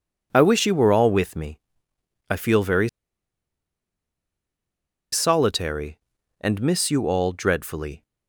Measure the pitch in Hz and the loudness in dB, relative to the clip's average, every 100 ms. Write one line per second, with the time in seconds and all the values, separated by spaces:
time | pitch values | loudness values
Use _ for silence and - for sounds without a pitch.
0 | _ _ _ 127 165 226 208 170 110 104 | _ _ _ 2 4 2 0 2 4 4
1 | 117 98 92 80 76 76 _ _ _ _ | 4 2 -2 -6 -10 -14 _ _ _ _
2 | _ _ _ 98 - 110 95 92 113 _ | _ _ _ -6 0 0 2 -2 -2 _
3 | _ _ _ _ _ _ _ _ _ _ | _ _ _ _ _ _ _ _ _ _
4 | _ _ _ _ _ _ _ _ _ _ | _ _ _ _ _ _ _ _ _ _
5 | _ - - 165 117 - 82 76 73 - | _ -2 0 2 2 0 -6 -6 -8 -14
6 | _ _ _ _ 107 101 131 175 - 143 | _ _ _ _ -4 -2 -2 -2 0 -2
7 | 82 92 90 92 98 85 - 80 76 78 | 0 0 -2 -2 -2 -2 -4 -10 -10 -12
8 | _ _ | _ _